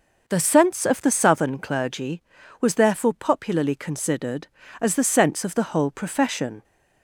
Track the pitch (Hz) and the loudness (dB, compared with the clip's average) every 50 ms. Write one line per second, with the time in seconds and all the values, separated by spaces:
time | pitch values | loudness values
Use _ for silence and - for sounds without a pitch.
0 | _ _ _ _ _ _ 196 180 - - - 294 339 370 - - - - 254 - | _ _ _ _ _ _ -2 -2 0 4 6 6 6 6 2 -2 -2 -2 -2 0
1 | - 277 - - - 185 160 - 156 131 135 139 - - 147 135 127 127 - - | 0 0 0 4 4 4 4 4 0 -4 -4 -8 -6 -4 -4 -2 -2 -4 -6 -8
2 | 131 131 165 170 _ _ _ - - - - _ - 233 - - 220 214 196 - | -8 -8 -8 -10 _ _ _ -20 -20 -20 -6 _ 0 0 4 4 4 4 4 2
3 | - 233 208 _ - - 277 _ - - 185 160 147 143 143 _ - - 147 - | 0 -2 -2 _ 0 0 0 _ 0 -2 -2 0 0 0 -2 _ -6 -8 -8 -4
4 | - - 147 - 131 123 123 147 - _ _ _ - - - - - 220 - - | -2 -4 -4 -2 -4 -6 -8 -8 -10 _ _ _ -20 -20 -8 -4 -2 -2 0 0
5 | 254 - - 254 190 151 147 - - 190 - - 208 - - 165 147 143 _ - | 0 2 4 4 4 4 2 -2 -8 -4 -2 -4 -4 -2 0 0 -2 -2 _ -8
6 | 208 180 - - 277 247 - - 143 120 110 104 _ _ _ _ _ _ _ _ | -10 -6 0 0 0 0 0 -6 -6 -6 -8 -12 _ _ _ _ _ _ _ _